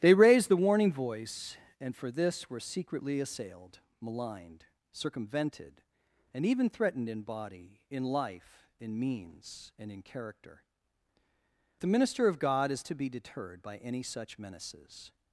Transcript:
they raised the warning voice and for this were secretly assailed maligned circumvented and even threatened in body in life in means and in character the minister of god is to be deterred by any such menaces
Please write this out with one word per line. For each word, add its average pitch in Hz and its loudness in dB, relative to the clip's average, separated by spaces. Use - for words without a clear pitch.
they 180 12
raised 226 10
the 196 8
warning 196 4
voice 113 -8
and 127 -6
for 127 -8
this 170 -2
were 117 -8
secretly 143 -6
assailed 92 -10
maligned 110 -10
circumvented 139 -6
and 139 -4
even 247 2
threatened 135 -2
in 110 -8
body 101 -12
in 131 -4
life 127 -6
in 110 -8
means 113 -8
and 104 -12
in 98 -14
character 107 -16
the 180 -4
minister 240 2
of 160 -2
god 135 2
is 135 -6
to 170 -8
be 135 -4
deterred 98 -12
by 104 -14
any 123 -8
such - -12
menaces - -16